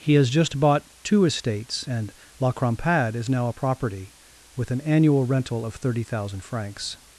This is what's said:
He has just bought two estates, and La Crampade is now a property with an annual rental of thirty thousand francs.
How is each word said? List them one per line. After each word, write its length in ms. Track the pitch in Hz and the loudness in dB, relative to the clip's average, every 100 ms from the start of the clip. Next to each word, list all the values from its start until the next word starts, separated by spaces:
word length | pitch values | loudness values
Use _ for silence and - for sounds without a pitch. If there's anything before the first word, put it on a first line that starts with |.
He 120 | - | 4
has 160 | 147 127 | 4 4
just 280 | 147 160 139 | 2 0 2
bought 280 | 147 147 - - | 2 2 -2 -16
two 220 | - 214 | 0 4
estates, 600 | 175 - - 104 117 - | 4 0 -4 -6 -6 -10
and 280 | - 117 101 - - - | -6 -4 -6 -10 -20 -2
La 140 | 127 | -2
Crampade 640 | - 123 113 160 170 117 117 | 0 -2 0 0 2 0 -2
is 100 | 113 | -2
now 220 | 131 120 | 0 -2
a 40 | |
property 640 | - 131 131 120 98 95 - - - - - | -2 -2 -2 -4 -6 -14 -20 -20 -20 -14 -8
with 140 | 117 | -4
an 100 | 127 | -4
annual 440 | 151 156 156 139 127 | 2 4 6 4 2
rental 400 | 131 127 117 | 0 0 -6
of 120 | 113 | -6
thirty 280 | - 131 117 | -4 -4 -4
thousand 400 | 113 113 101 98 | -4 -6 -6 -10
francs. 540 | - 120 101 101 - - - | -8 -8 -8 -10 -12 -12 -20